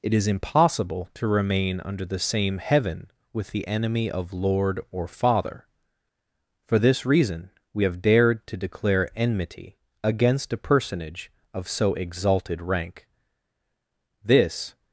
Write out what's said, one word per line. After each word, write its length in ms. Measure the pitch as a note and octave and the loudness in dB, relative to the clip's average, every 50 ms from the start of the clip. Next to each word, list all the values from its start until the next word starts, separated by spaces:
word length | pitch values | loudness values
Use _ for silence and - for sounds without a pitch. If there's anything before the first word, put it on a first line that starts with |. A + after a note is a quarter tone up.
| - | 0
It 100 | G#2+ A2 | 2 0
is 140 | G#2+ G2 | 2 2
impossible 800 | G#2 G2+ F#2+ - - - D3 E3+ E3 - - G2+ F#2 E2 F2+ F#2 - _ | 0 -2 -2 -4 0 4 4 4 4 4 -2 -4 -4 -4 -8 -8 -10 _
to 140 | - A#2+ | -6 -2
remain 520 | A2 G#2 G#2 G2+ G2 G2 F#2+ F#2+ F#2 F#2 F#2 | 0 2 2 2 2 0 0 0 0 -2 -4
under 240 | - - G2+ F#2 F#2+ | -6 -8 -6 -6 -6
the 140 | F2+ G2 F#2 | -6 -4 -4
same 380 | - - - G#2+ G2+ F#2+ G2 | -4 -2 -2 0 0 0 -2
heaven 540 | F#2+ - - D3 D3+ A#2+ F#2+ E2 - - - _ _ _ _ - | -4 -2 0 0 2 2 0 -6 -8 -12 -18 _ _ _ _ -6
with 180 | A2+ G2+ - | -6 -6 -4
the 160 | - G#2+ - | -6 -6 -4
enemy 420 | - G#2 A2 A2+ A2 A2+ A#2 A2+ G#2+ | -2 -2 -2 -2 -2 -2 -2 -2 -2
of 240 | - F#2 F2+ F2 F2+ | -4 -4 -6 -6 -6
lord 460 | F2+ F#2+ G2 F#2+ G2 G2 G2 F#2+ F#2+ - _ | -2 0 0 2 2 0 0 -2 -4 -8 _
or 180 | - F#2 E2+ | -8 -8 -8
father; 600 | E2 - - - B2 A#2 G#2 - - - - _ _ _ _ _ _ _ _ _ _ _ _ _ _ _ _ _ _ _ _ _ | -8 -6 -2 0 2 2 2 0 -4 -10 -12 _ _ _ _ _ _ _ _ _ _ _ _ _ _ _ _ _ _ _ _ _
for 140 | _ A2+ G#2+ | _ 2 4
this 260 | G#2+ B2+ C3 - - | 4 4 2 2 2
reason 460 | B2 C#3 E3+ C#3+ G#2 E2+ E2 F2 F#2+ _ _ _ _ | 2 2 2 2 0 -2 -8 -10 -14 _ _ _ _
we 140 | _ G#2+ G2+ | _ 0 0
have 180 | F#2+ F2 F2+ | 0 0 2
dared 460 | F2+ G#2+ A2 A#2 A#2+ A#2 A#2 A2 _ | 4 6 6 8 6 4 2 0 _
to 80 | - - | -12 -8
declare 560 | F#2+ F#2+ - - - - G#2 G2 F#2+ F#2 - - | -8 -8 -8 -8 -2 0 2 2 2 2 0 -2
enmity 640 | A2 A#2 A#2+ A2+ G2 E2+ - - - - G2+ _ _ _ _ _ _ | -2 -2 0 0 -2 -4 -6 -8 -18 -18 -18 _ _ _ _ _ _
against 520 | - A2+ A2 A2 A#2+ A#2+ C3 C#3 - _ - | -2 -2 0 2 2 2 2 0 -4 _ -10
a 40 | |
personage 760 | - - - C#3+ C3+ - - G2+ F2 E2 D#2 E2 - - - _ _ _ _ - | -10 0 2 2 2 2 -2 -8 -8 -8 -10 -12 -14 -16 -18 _ _ _ _ -10
of 140 | G2 F#2 | -10 -8
so 280 | - - - A2+ G2 - | -8 -4 0 0 0 0
exalted 680 | - F2+ E2+ E2+ F2 F#2 G2+ F#2+ F#2+ - - F2 D#2+ | 0 -6 -8 -8 -2 0 2 2 2 0 -4 -8 -6
rank. 480 | E2+ F2+ F#2+ F2 E2 F2 - - _ _ _ _ _ _ _ _ _ _ _ _ _ _ _ _ _ _ _ _ _ _ _ _ - | -2 -2 -2 -2 -2 -6 -12 -20 _ _ _ _ _ _ _ _ _ _ _ _ _ _ _ _ _ _ _ _ _ _ _ _ 2
This 520 | G2+ B2+ C3+ A2 G2 - - - - _ _ _ _ | 4 4 6 4 2 -2 -10 -12 -14 _ _ _ _